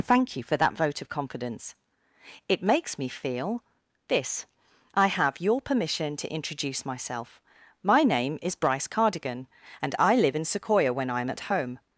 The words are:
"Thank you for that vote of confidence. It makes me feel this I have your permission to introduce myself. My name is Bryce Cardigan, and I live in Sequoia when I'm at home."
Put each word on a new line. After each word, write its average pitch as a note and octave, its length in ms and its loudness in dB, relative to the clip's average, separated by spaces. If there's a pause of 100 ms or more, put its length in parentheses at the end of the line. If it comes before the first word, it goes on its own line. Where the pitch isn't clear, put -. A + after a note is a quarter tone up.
"Thank B3 340 2
you B2 80 -6
for D3+ 140 0
that D#3+ 160 2
vote D3+ 280 -2
of C#3 80 -12
confidence. B2 640 -8 (760)
It F#3+ 140 0
makes B3 340 0
me C3+ 100 -4
feel C#3 560 -6 (440)
this - 380 -2 (480)
I G3 140 4
have D#3+ 340 0
your A3 200 0
permission D#3+ 560 -2
to - 160 -6
introduce D3 520 -6
myself. B2+ 560 -8 (420)
My A#3 200 6
name C#3+ 380 2
is - 140 -4
Bryce C3+ 320 0
Cardigan, C3+ 600 0 (340)
and C#3 180 -2
I F#3+ 160 6
live D3+ 200 4
in D#3 100 -2
Sequoia F3+ 480 2
when C3 160 -2
I'm B2 200 -2
at - 120 -6
home." B2+ 380 -2 (180)